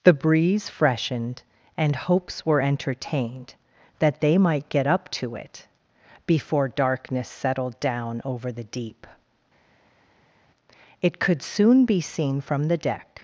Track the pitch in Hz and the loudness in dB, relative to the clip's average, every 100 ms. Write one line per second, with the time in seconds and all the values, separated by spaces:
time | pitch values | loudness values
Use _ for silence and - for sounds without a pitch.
0 | 190 143 160 160 170 208 - - 147 117 | 6 4 2 2 2 0 -4 0 0 0
1 | - 123 117 127 _ _ _ - 156 135 | -4 -6 -6 -10 _ _ _ -2 -2 0
2 | - 180 - - - 147 139 143 - 123 | 0 -2 -2 -8 0 0 2 -2 -4 -8
3 | - 147 117 127 123 - _ _ _ _ | -6 -4 -4 -8 -18 -20 _ _ _ _
4 | 156 - 151 180 180 151 - 147 139 180 | -2 2 2 4 2 0 -2 -2 0 -2
5 | - - 120 123 - - - _ _ _ | -2 -10 -8 -10 -14 -20 -20 _ _ _
6 | _ - - 160 - 147 135 - 131 127 | _ -14 -2 -2 0 -2 0 0 0 0
7 | - 127 123 - 135 131 127 117 139 120 | -4 -6 -6 -4 -2 -2 -4 -4 -4 -2
8 | 117 117 139 123 123 117 107 127 113 - | -6 -6 -6 -6 -8 -10 -10 -10 -10 -14
9 | - - _ _ _ _ _ _ _ _ | -20 -20 _ _ _ _ _ _ _ _
10 | _ _ _ _ _ _ _ - - _ | _ _ _ _ _ _ _ -20 -20 _
11 | 175 - - 156 - - 214 262 240 190 | -2 0 0 0 -2 4 6 6 6 2
12 | - - 143 139 - 143 151 165 139 98 | 0 -2 -2 -2 -2 -2 0 0 -2 -6
13 | - - | -12 -20